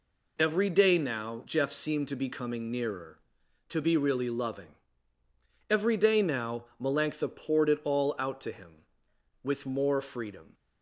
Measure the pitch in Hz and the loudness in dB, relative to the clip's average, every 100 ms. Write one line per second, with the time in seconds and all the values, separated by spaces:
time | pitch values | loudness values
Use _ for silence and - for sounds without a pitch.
0 | _ _ _ - 160 160 202 175 196 175 | _ _ _ -2 0 2 2 4 6 4
1 | 135 113 110 117 - 156 139 - - 151 | 0 -4 -6 -8 -2 0 2 2 2 0
2 | 139 135 131 - 120 120 113 123 117 95 | -2 -4 -4 -4 -6 -4 -4 -4 -4 -4
3 | 82 76 _ _ _ _ _ 165 151 160 | -12 -18 _ _ _ _ _ -2 2 2
4 | 139 127 123 117 117 101 90 - _ _ | 2 0 -2 -2 -4 -6 -16 -20 _ _
5 | _ _ _ _ _ _ _ 131 220 214 | _ _ _ _ _ _ _ 2 2 4
6 | 214 220 190 131 117 117 - _ 135 143 | 4 4 2 0 -2 -6 -10 _ 0 2
7 | 151 - 135 - - 156 151 147 151 143 | 0 -2 -6 -4 0 2 4 2 0 0
8 | 139 - 135 - 113 - 87 80 _ _ | 0 -2 -6 -4 -8 -10 -16 -20 _ _
9 | _ _ _ _ 127 139 131 135 143 139 | _ _ _ _ -4 -4 -2 0 0 0
10 | 135 123 110 92 80 - _ _ | -4 -8 -8 -10 -20 -20 _ _